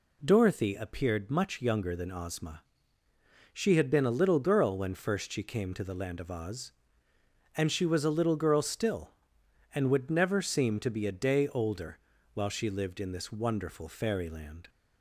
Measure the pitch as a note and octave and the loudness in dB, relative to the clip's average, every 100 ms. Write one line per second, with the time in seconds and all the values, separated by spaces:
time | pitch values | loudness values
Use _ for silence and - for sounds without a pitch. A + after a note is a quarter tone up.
0 | _ _ C#3+ G#3 A3+ - G#2+ G2 G#2+ - | _ _ 4 6 6 4 -2 -2 -8 -2
1 | C3 G#2+ G2+ D3+ F#3+ - A#2+ A2 F2 E2+ | 0 0 0 -2 -2 -2 0 0 -2 -4
2 | F2+ F2+ E2+ - E2 D#2 _ _ _ _ | -6 -8 -8 -10 -10 -14 _ _ _ _
3 | _ _ _ _ _ - G#3 E3 C#3 D3+ | _ _ _ _ _ -2 4 4 6 4
4 | C3 A#2+ F#3+ D#3+ C3 G#3 B2 F#2+ F#2+ F#2 | 4 2 4 4 4 4 4 2 -4 -4
5 | - G2 - - G2 A#2 F#2+ F#2 F#2+ F#2 | -4 -4 -4 -8 -6 -6 -4 -6 -6 -6
6 | F#2+ F2 F2 E2+ E2+ B2 - _ _ _ | -6 -8 -8 -8 -8 -10 -14 _ _ _
7 | _ _ _ _ _ - D#3 - E3 D#3 | _ _ _ _ _ -2 -2 0 0 2
8 | D3+ D#3 E3 D#3 D#3 D3 C#3+ - A3+ G#2+ | 0 2 2 2 4 2 2 -2 -4 -4
9 | D#2 _ _ _ _ _ _ D3 C3 C3+ | -12 _ _ _ _ _ _ -2 2 2
10 | C3 D#3+ F3+ G3 - - B2 G#2+ B2+ A2 | 2 0 2 0 0 0 2 0 -2 -2
11 | G#2 F#2 C3 C#3 C#3+ B2+ A2 G2+ D#2+ - | -4 -2 2 2 2 0 -2 -2 -8 -12
12 | _ _ _ - G#2 - A2+ G2 G2 F2+ | _ _ _ -4 -4 -2 -4 -2 -4 -4
13 | F#2+ F#2 - G#2+ A#2 G#2 F2 - D#2 - | -6 -6 -10 -4 -2 -2 -6 -12 -16 -6
14 | A2+ G2 E2+ D#2+ D2+ D#2+ - _ _ _ | -2 -2 -4 -8 -12 -14 -18 _ _ _